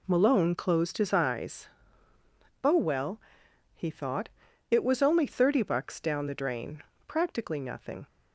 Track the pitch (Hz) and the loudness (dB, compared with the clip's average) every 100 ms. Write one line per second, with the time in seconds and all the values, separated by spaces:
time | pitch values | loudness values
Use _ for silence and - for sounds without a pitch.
0 | - 175 208 247 170 175 - 165 170 - | 2 4 6 6 4 0 0 2 0 -2
1 | 202 180 139 120 85 - - _ _ _ | 0 2 2 -2 -6 -10 -18 _ _ _
2 | _ _ _ _ _ _ 277 349 170 135 | _ _ _ _ _ _ 2 2 2 0
3 | 143 220 - - _ _ _ _ 165 - | -2 -6 -16 -20 _ _ _ _ -8 -6
4 | 135 139 226 _ _ _ _ 233 247 254 | -4 -4 -6 _ _ _ _ 2 2 2
5 | 285 339 285 - 262 277 208 127 - - | 4 2 0 2 2 2 0 -2 -4 -6
6 | 160 147 143 139 135 120 135 156 - _ | -4 -2 -4 -4 -4 -4 -8 -12 -18 _
7 | - 311 349 - - 151 131 120 - - | -6 -4 -2 -4 -4 -6 -6 -8 -10 -12
8 | - _ _ | -12 _ _